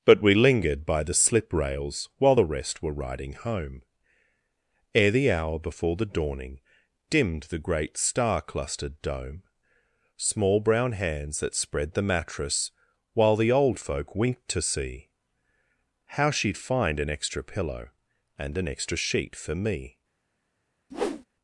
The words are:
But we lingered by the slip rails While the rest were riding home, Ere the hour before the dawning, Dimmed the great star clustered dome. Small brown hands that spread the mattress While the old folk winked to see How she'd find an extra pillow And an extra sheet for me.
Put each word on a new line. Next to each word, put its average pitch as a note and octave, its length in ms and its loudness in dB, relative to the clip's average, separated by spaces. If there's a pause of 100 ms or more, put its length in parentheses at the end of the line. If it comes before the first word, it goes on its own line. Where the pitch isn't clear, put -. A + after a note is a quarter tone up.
But - 180 8
we G2+ 120 6
lingered G2+ 520 4
by D#2 180 0
the D#2+ 100 -4
slip - 400 2
rails C#2+ 640 -4
While C3+ 180 6
the A#2+ 120 6
rest D2 380 -6
were D#2 100 -2
riding C2+ 400 -8
home, D2 500 -8 (1120)
Ere G#2 160 6
the B2+ 200 2
hour D#2+ 280 0
before E2 380 -2
the G#2+ 100 -2
dawning, C2+ 540 -6 (500)
Dimmed F2+ 340 2
the E2+ 140 -6
great D#2 380 -2
star A2 440 0
clustered C#2+ 600 -8
dome. C#2 420 -6 (760)
Small G#2 440 2
brown A2+ 320 2
hands D2+ 480 -4
that - 140 -4
spread D2+ 400 -4
the G2+ 80 0
mattress E2+ 680 -2 (420)
While A2 220 6
the A2+ 160 2
old C3 280 4
folk D2 360 -6
winked B2 340 -2
to E2+ 140 -2
see C2 460 -6 (960)
How D3 240 0
she'd G2+ 260 -2
find F2 440 0
an D2 100 -2
extra - 320 -6
pillow B1 460 -6 (480)
And D2 200 -6
an F2+ 120 -2
extra - 280 -6
sheet - 380 -4
for - 200 -8
me. F2 440 -6 (1500)